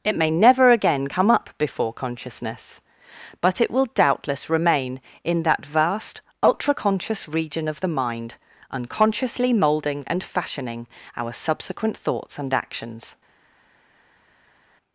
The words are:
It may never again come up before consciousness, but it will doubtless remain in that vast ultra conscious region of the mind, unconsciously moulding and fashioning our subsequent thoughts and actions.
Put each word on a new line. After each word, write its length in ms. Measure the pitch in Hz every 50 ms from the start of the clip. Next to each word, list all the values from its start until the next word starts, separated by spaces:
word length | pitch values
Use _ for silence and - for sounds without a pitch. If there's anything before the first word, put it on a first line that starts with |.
| _
It 140 | 208 214
may 140 | 165 160 160
never 400 | 160 165 202 240 254 254 262 247
again 380 | 240 214 - 180 147 135 139
come 220 | 131 - 180 190 214
up 200 | 233 - - - -
before 340 | _ 156 139 - - 120 113
consciousness, 880 | 113 - - 123 123 117 - 123 - - 120 113 117 117 - - - - _ _ _ _ _ - - - - - - _
but 180 | - 185 180 -
it 100 | 247 -
will 140 | - 262 269
doubtless 640 | 233 _ - 175 143 135 - - - 139 - -
remain 540 | - 160 160 170 170 160 139 131 127 127 131 _ - - - _
in 180 | - 175 170 160
that 220 | 160 156 - -
vast 560 | 143 147 156 156 170 196 214 - - - - _ _ _ _
ultra 320 | - 226 247 - - -
conscious 560 | 277 - - 202 196 185 - - 220 - -
region 400 | - 147 160 165 151 - 165 156
of 140 | 156 151 -
the 80 | -
mind, 480 | 180 160 139 127 120 117 117 117 113 - _ _ _ _ _ - _
unconsciously 840 | - 127 120 120 - - 214 220 214 - 262 240 - - 247 254 247
moulding 500 | 214 170 147 151 156 - 147 143 143 -
and 160 | - - 185
fashioning 680 | - - - 185 170 - - - 131 120 117 117 120 _ - - - - -
our 160 | - 117 117
subsequent 680 | 120 - - - 156 - - - - - - 220 196
thoughts 400 | - - 156 131 113 - - -
and 160 | - 135 135 131
actions. 600 | 120 - _ - - 117 117 113 113 - - - _ _ _ _ _ _ _ _ _ _ _ _ _ _ _ _ _ _ _ _ _ _ _ _ _ _ _ _ _ _ _ _ _ _ _